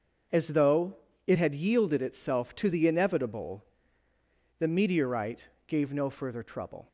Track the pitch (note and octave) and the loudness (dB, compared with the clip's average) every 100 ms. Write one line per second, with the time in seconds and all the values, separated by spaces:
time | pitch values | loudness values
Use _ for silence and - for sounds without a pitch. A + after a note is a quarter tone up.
0 | _ _ _ E3+ D#3 D3+ C#3+ D#3 F3+ - | _ _ _ -2 0 2 4 4 0 -8
1 | _ _ - F3+ D#3+ C#3+ F#3 A#3+ G3 C#3+ | _ _ 0 2 2 0 0 2 2 0
2 | B2+ - - B2+ A#2+ - G#3 E3+ D#3+ E3 | -2 -6 -2 -2 -2 -2 -2 2 2 4
3 | F#3+ E3+ B2 G#2 D#2+ G2 _ _ _ _ | 2 0 -2 -6 -8 -12 _ _ _ _
4 | _ _ _ _ _ _ D#3+ E3+ G#3 F3 | _ _ _ _ _ _ -2 0 2 2
5 | C3 A#2+ G#2+ A#2+ - _ _ D3+ C#3+ C#3+ | 0 -2 -4 -8 -16 _ _ -2 0 -2
6 | C#3 - C3 A#2 A2 - F2+ F2+ - | -4 -4 -8 -8 -10 -10 -10 -12 -16